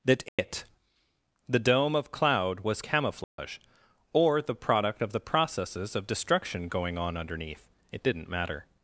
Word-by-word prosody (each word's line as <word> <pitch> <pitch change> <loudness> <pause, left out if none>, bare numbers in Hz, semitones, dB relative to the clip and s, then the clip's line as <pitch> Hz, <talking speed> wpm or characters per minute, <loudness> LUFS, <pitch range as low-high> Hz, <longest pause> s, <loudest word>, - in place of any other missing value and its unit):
That 130 0 +5
it. - - -4 0.8
The 125 -1 +3
dome 130 +6 +4
of 150 - -1
cloud 95 -12 +2
was 110 -1 -1
camouflage, 150 - -2 0.6
or 150 -1 +5
the 125 - -4
product 105 -2 +1
of 115 -3 -2
the - - -1
processes 155 - -1
of 100 - -2
destruction 85 -2 0
going 90 0 -3
on 85 0 -3
underneath: 80 -2 -8 0.2
it - - -10
didn't 80 -1 0
matter. 90 -1 -4
105 Hz, 150 wpm, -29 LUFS, 90-140 Hz, 0.8 s, That